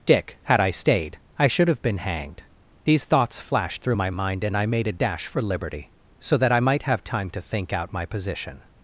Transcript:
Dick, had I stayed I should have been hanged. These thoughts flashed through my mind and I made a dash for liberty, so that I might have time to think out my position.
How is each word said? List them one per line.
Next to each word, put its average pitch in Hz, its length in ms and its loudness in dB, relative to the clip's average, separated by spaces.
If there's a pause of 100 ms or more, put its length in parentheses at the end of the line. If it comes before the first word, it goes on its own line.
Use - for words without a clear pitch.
Dick, - 360 2
had 120 160 4
I 95 120 2
stayed 90 480 0 (180)
I 147 100 4
should 170 200 4
have 156 160 0
been 104 160 -2
hanged. 82 420 -6 (440)
These 151 200 4
thoughts 131 340 2
flashed - 440 -2
through 120 140 2
my 95 140 0
mind 95 360 -2
and 101 100 0
I 104 100 2
made 113 220 0
a 101 60 -2
dash 87 320 -2
for - 160 -4
liberty, 92 500 -4 (280)
so - 180 2
that 123 160 4
I 120 80 4
might 131 220 2
have 123 200 0
time 98 280 -4
to 92 100 -6
think 98 320 -4
out 85 180 -4
my 87 140 -4
position. 87 560 -6 (220)